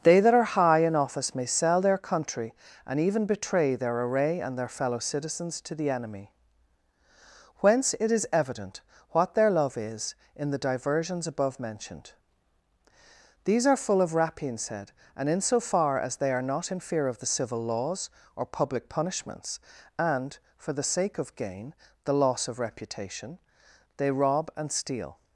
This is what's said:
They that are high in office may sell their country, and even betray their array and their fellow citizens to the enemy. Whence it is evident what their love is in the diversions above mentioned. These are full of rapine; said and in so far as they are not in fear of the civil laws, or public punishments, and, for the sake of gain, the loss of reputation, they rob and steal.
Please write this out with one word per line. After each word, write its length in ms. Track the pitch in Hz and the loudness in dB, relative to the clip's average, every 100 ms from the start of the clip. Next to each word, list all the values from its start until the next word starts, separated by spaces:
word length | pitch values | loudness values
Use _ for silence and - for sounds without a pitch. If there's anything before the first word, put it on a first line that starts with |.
They 160 | 165 185 | 8 8
that 140 | 220 | 8
are 100 | 240 | 6
high 360 | 220 202 170 160 | 4 4 6 6
in 160 | 165 | 4
office 400 | 160 135 139 - | 2 0 -2 -6
may 100 | 131 | -4
sell 340 | 123 - 165 175 | -4 0 2 4
their 180 | 196 190 | 4 0
country, 560 | - 170 151 - 113 _ - - | 0 -4 -2 -6 -8 _ -20 -20
and 140 | - 135 | -6 0
even 260 | 175 220 | 0 0
betray 500 | 208 202 - 185 143 | 0 -2 0 2 2
their 260 | 127 123 120 | 2 0 0
array 380 | 120 131 147 175 | 0 2 0 0
and 180 | 110 127 | -4 -4
their 100 | 123 | -6
fellow 320 | - 131 120 | -2 -2 -2
citizens 640 | - 147 156 - 170 - | -4 -4 -6 -8 -8 -8
to 140 | - | -10
the 140 | 156 147 | -4 -2
enemy. 420 | 127 117 101 101 _ _ _ _ _ _ _ _ _ - - - _ | -2 -6 -12 -16 _ _ _ _ _ _ _ _ _ -20 -20 -20 _
Whence 360 | 202 240 262 - | 4 4 0 -2
it 120 | 220 | 0
is 160 | 226 - | 0 2
evident 480 | 165 131 117 95 - _ - _ | 0 0 -6 -10 -14 _ -20 _
what 240 | 165 180 | 0 2
their 160 | - 214 | 4 4
love 260 | 175 139 120 | 4 0 -2
is 380 | 110 110 - - _ | -8 -8 -10 -12 _
in 140 | - 147 | -6 -4
the 80 | 139 | -2
diversions 680 | 139 127 143 151 165 180 165 | -2 -2 0 0 -2 -6 -6
above 320 | 139 139 - | -2 -2 -2
mentioned. 540 | 117 107 - 80 - _ _ _ _ _ _ _ _ _ - - - _ | -10 -8 -12 -14 -18 _ _ _ _ _ _ _ _ _ -20 -20 -20 _
These 240 | - 226 262 | 0 4 4
are 100 | 269 | 2
full 240 | - 190 | 4 2
of 120 | 175 | 4
rapine; 420 | 160 160 - 143 113 | 2 0 -2 -8 -6
said 340 | - 107 101 _ - | -8 -8 -12 _ -20
and 140 | - 139 | -4 0
in 120 | 180 | 0
so 180 | - 240 | 2 0
far 400 | 233 185 151 135 | 2 2 2 2
as 180 | 127 - | -2 -2
they 140 | 139 | 0
are 100 | 127 | 0
not 300 | 131 143 - | -2 -4 -4
in 80 | 185 | -8
fear 280 | - 165 135 | -2 0 0
of 120 | 113 | -2
the 60 | 123 | -4
civil 360 | - 120 120 | -2 -2 -2
laws, 460 | 113 113 139 190 - - - | -2 -2 -2 -6 -8 -14 -18
or 100 | - | -8
public 440 | 123 - 143 123 _ | -8 -2 -2 -2 _
punishments, 680 | - 170 - - - - - - - - - | -4 -4 -6 -10 -14 -12 -14 -16 -20 -12 -2
and, 400 | 165 135 135 - _ _ | 0 0 -4 -12 _ _
for 160 | - | -6
the 100 | 143 | -4
sake 360 | 135 - 196 - | -2 -2 -2 -4
of 160 | 143 | -8
gain, 400 | - 107 92 123 - - _ | -6 -8 -8 -12 -16 -20 _
the 80 | - | -2
loss 340 | 143 135 120 - | 2 2 2 -6
of 100 | 120 | -4
reputation, 800 | 113 - 107 - 98 - 110 175 _ _ - - _ - | -6 -6 -12 -10 -10 -10 -12 -16 _ _ -20 -20 _ -2
they 120 | 139 | 0
rob 400 | 135 139 143 160 | 2 2 2 -2
and 160 | - 151 | -8 -6
steal. 480 | - - 127 73 - _ | -6 -6 -8 -8 -12 _